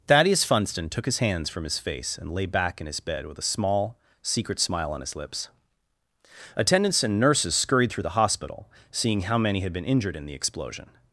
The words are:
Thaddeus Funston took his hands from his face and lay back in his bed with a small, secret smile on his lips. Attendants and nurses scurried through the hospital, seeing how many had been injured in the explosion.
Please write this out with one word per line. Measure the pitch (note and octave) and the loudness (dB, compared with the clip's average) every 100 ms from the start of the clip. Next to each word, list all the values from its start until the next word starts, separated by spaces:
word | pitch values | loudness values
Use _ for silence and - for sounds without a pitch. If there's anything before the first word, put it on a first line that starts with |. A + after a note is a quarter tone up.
| - | 6
Thaddeus | D3 F3 F#3 | 6 6 4
Funston | - A#2 G2 - E2 | 4 2 2 -4 -4
took | - | -4
his | B2 - | -2 0
hands | A#2 F2+ D2+ | 2 0 -2
from | F2+ | -6
his | D#2 - | -4 -4
face | - C#2 - - | -4 -6 -8 -8
and | D#2+ | -6
lay | F2+ | -4
back | F#2+ F#2+ F2+ - | -2 0 0 -4
in | D2+ | -10
his | D2+ | -8
bed | - D2 | -6 -6
with | D2 D2 | -6 -8
a | |
small, | - - G2 G2+ G#2+ - _ _ | -6 -2 0 0 -2 -8 _ _
secret | - - G#2+ G2 | -4 -4 -2 -2
smile | - E2+ D#2 | 0 0 -2
on | C#2+ | -6
his | C2 | -8
lips. | D#2 C#2 - - _ _ _ _ _ _ _ _ - - | -10 -10 -10 -10 _ _ _ _ _ _ _ _ -20 -10
Attendants | - A2 F#3 G3+ - | -2 2 4 4 2
and | A2+ G#2 | 2 4
nurses | C3+ D3 F2 | 4 4 2
scurried | - - C3 A#2+ | -2 2 2 2
through | - | 0
the | E2 | -2
hospital, | G2 G#2+ - D2 - - - _ | 2 2 2 -6 -12 -16 -20 _
seeing | - A#2 G#2 | -2 0 0
how | F#2 A#2 | 0 0
many | A2 G2 | 2 0
had | F#2+ | -2
been | F2 | -4
injured | F2 C3+ G2 | 0 2 2
in | D#2 | -4
the | D2 | -10
explosion. | D2 - - C2 - - _ _ | -6 -6 -6 -8 -10 -16 _ _